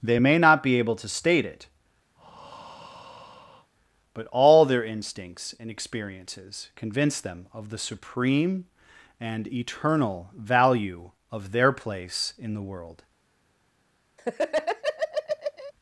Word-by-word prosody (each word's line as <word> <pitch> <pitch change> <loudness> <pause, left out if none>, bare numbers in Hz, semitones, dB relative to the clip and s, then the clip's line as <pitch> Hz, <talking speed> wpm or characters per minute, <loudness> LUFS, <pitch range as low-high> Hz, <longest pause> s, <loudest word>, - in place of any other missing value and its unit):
They 120 +1 +2
may 140 +6 +6
not 155 -2 +8
be 130 -3 +3
able 115 -1 0
to 110 -1 -13
state 165 - +2
it, - - -14 2.5
but 110 0 -12
all 150 +5 +9
their 125 -4 +1
instincts 105 -5 -10
and 115 -1 -13
experiences 100 -3 -11
convince 140 +7 -1
them 90 +1 -12
of 110 -2 -15
the 110 - -11
supreme 140 - -2 0.5
and 110 -2 -8
eternal 120 - -2
value 115 -7 +2 0.2
of 100 -4 -11
their 125 +4 +4
place 95 -8 -6
in 110 -3 -9
the 105 -1 -8
world. 85 -4 -15
115 Hz, 105 wpm, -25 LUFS, 100-130 Hz, 2.5 s, all